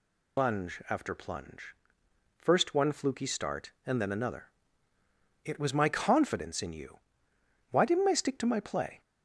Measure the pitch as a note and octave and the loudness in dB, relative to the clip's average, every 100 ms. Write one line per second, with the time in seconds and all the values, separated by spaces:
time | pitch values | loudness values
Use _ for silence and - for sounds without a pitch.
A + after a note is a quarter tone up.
0 | _ _ _ - C3 G#2 F2 - - G2+ | _ _ _ 0 2 0 -4 -10 -6 -6
1 | - F2+ - E2 C2+ - - - _ _ | -4 -8 -8 -10 -10 -18 -18 -20 _ _
2 | _ _ _ _ - F3+ - D3 C#3+ C#3+ | _ _ _ _ 4 4 4 2 2 2
3 | C#3 B2+ C3+ - D2 C#2+ - _ - B2+ | -2 -2 -6 -4 -4 -6 -10 _ -4 0
4 | G2 G2+ A#2+ C#2 - _ _ _ _ _ | 0 -2 -4 -6 -16 _ _ _ _ _
5 | _ _ _ _ - D3+ C#3+ C#3+ D3+ - | _ _ _ _ -10 -4 -2 2 2 2
6 | - C#4 D4 F#2 D#2+ - F2+ D#2+ C2 - | 4 4 4 -2 -4 -6 -6 -8 -12 -16
7 | _ _ _ _ _ _ _ C3 A#3 F4 | _ _ _ _ _ _ _ 2 4 4
8 | G4 E4 - - A#3 A3+ - E3+ - - | 4 2 0 -2 -2 -2 -2 -4 -4 -8
9 | _ _ | _ _